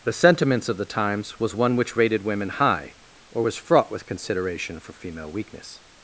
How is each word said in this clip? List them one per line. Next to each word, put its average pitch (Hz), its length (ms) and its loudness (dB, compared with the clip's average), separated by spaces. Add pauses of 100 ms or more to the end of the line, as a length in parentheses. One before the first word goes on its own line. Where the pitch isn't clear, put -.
The 117 80 0
sentiments 147 560 4
of 107 100 -4
the 98 80 -4
times 104 540 -4
was 113 140 0
one 123 220 2
which 120 200 0
rated 110 280 4
women 101 260 -2
high 92 460 0 (360)
or 117 120 -2
was 113 140 -2
fraught - 340 2
with 98 160 -8
consideration 90 760 -6
for - 140 -20
female 80 360 -12
weakness. - 520 -12 (220)